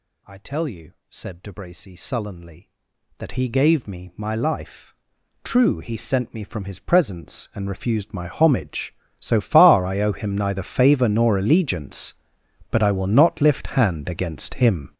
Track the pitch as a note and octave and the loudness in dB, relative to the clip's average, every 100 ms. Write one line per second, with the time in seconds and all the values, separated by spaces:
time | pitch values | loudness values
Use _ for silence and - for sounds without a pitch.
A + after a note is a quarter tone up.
0 | _ _ - G2 - C#3+ D#3+ F2 D#2+ _ | _ _ -20 -18 -8 -4 -4 -6 -16 _
1 | _ - G#2 F2+ G#2+ G2 F2+ F2+ G2 F2+ | _ -10 -10 -10 -12 -10 -12 -12 -14 -12
2 | - B2 G#2 F2+ E2+ D#2+ _ _ _ _ | -6 -4 -4 -10 -14 -18 _ _ _ _
3 | _ _ G2 - B2+ C3 D3+ D#3+ G#2 F2+ | _ _ -6 -2 0 2 2 2 -2 -10
4 | F2+ - G#2 A2 C#3+ C#3 - - - _ | -12 -8 -4 -2 -2 -4 -8 -16 -20 _
5 | _ _ _ _ - B3 A3 F2 - A2+ | _ _ _ _ -2 2 2 0 -6 -6
6 | - C3 - A#2 G#2 A2 G2 F#2+ - F3 | -2 -2 -2 -10 -8 -8 -6 -8 2 2
7 | B2+ F2 D#2 - - G2+ G2 F#2+ B2 A2+ | 2 -6 -8 -12 -10 -6 -6 -4 -2 -2
8 | - F#2 F2+ - D#3+ A2+ D#2 - - _ | -4 -8 -8 2 4 4 -2 -10 -10 _
9 | _ _ - A2 - D#3 F3 G#2 F#2 G2 | _ _ 0 0 4 6 8 6 2 0
10 | G#2+ G2+ G#2+ G2 G2+ F#2+ G2 - C3 C#3+ | -2 -2 -4 -2 -2 -2 -4 4 4 6
11 | A#2+ G#2+ A#2 G2 G2+ F3 E3 E2+ C#2+ - | 2 4 2 2 4 2 2 -4 -6 -8
12 | - - _ _ _ _ - G#2+ G#2 F#2+ | -8 -10 _ _ _ _ -4 0 2 2
13 | F#2+ A#2 E3 - D3 D3 - - G#2 D#2+ | 2 4 4 4 2 2 -2 0 0 0
14 | D2 E2 F2 D2+ - - B2 F2 C2+ | -6 -4 -4 -4 -6 2 2 2 -6